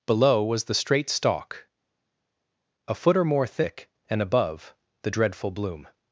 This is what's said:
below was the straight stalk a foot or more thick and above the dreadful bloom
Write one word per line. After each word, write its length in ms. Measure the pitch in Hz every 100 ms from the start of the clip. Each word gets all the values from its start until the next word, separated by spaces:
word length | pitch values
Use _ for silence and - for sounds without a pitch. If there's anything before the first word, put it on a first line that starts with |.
| -
below 360 | 110 135 113
was 200 | 107 113
the 100 | -
straight 360 | 110 - 143 147
stalk 580 | - 127 80 - - _ _ _ _ _ _ _ _ _ _ _ _ -
a 60 |
foot 220 | 110 170 180
or 80 |
more 220 | 165 143 123
thick 440 | - - - - _ _
and 120 | 107
above 520 | 101 123 90 80 - _ _ _
the 80 | 107
dreadful 440 | 110 110 - 104
bloom 360 | 95 101 78 71 _ _